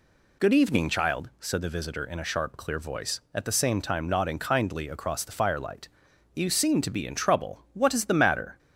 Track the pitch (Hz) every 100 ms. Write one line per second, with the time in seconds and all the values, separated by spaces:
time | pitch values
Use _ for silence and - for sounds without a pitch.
0 | _ _ _ _ 202 277 254 117 80 -
1 | 82 65 101 _ - 92 85 82 78 78
2 | 73 85 80 85 76 - - 78 78 60
3 | - - _ - - - 131 104 - 87
4 | 80 92 90 78 - 135 101 80 73 78
5 | 90 73 - - 104 76 64 - - _
6 | _ _ _ - 180 - 311 269 - 101
7 | 64 - - 147 50 - _ 190 262 247
8 | - 165 110 62 - - _